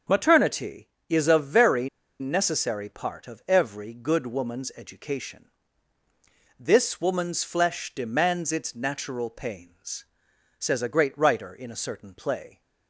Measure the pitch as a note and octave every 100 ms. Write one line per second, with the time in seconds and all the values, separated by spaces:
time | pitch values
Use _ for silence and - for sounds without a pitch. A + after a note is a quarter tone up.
0 | - G3+ - D#4+ E3+ - A2 C#2+ - _
1 | _ D#3+ D3 D#3+ C#3 F#3 A#3 B2+ C3 _
2 | _ _ C3+ F3 - D#3+ - G#2 G#2 -
3 | B2 - - A2+ - F#3 B2+ G#2 G#2+ A#2+
4 | A#2+ D#3+ B2 B2+ A#2+ A#2+ C3 - - -
5 | - C3+ - - _ _ _ _ _ _
6 | _ _ _ _ _ _ B2+ A3+ B3 -
7 | F3+ F3+ F3 E3 - E3+ F3 - - -
8 | A2+ B2+ F3+ F3 E3 D#3+ - A#2 C#3 C#3+
9 | - B2 A#2 - B2+ F#2+ F2 E2+ - -
10 | - _ _ _ _ _ - C3 A#2 D3
11 | C#3 C#3 D3+ A2+ F#2+ - B2 A2 - G#2+
12 | G2+ F2+ D3 A2+ - _ _ _